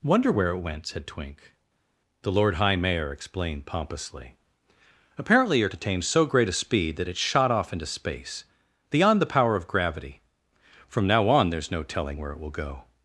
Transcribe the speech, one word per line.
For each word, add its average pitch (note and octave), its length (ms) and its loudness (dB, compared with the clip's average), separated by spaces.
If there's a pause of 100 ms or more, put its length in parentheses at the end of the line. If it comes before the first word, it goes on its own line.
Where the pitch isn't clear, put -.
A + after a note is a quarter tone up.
"Wonder A3+ 280 2
where F#2+ 180 2
it F2+ 120 -4
went?" D#2 260 -8
said D2+ 180 -10
Twink. - 480 -14 (680)
The G2+ 100 -2
Lord G2+ 220 4
High G2 220 2
Mayor E2+ 360 0
explained D2+ 540 -8
pompously. D2 720 -10 (800)
"Apparently A3 400 2
your G#2 160 4
attained F#2 300 -2
so D#3+ 200 2
great B2 240 4
a F2+ 40 -2
speed E2 460 -2
that F#2 100 -4
it F#2 100 -8
shot C3 320 0
off G#2 240 0
into F2+ 140 -6
space, - 560 -10 (480)
beyond G3 280 4
the - 140 0
power A#2 220 4
of F2 100 -2
gravity. D#2+ 560 -4 (640)
From G2+ 220 0
now G#2+ 220 4
on B2+ 180 6
there's D#2+ 240 -4
no E2 100 -2
telling C#2+ 360 -6
where D2 140 -8
it - 80 -12
will D2+ 100 -10
go." C#2+ 340 -10 (200)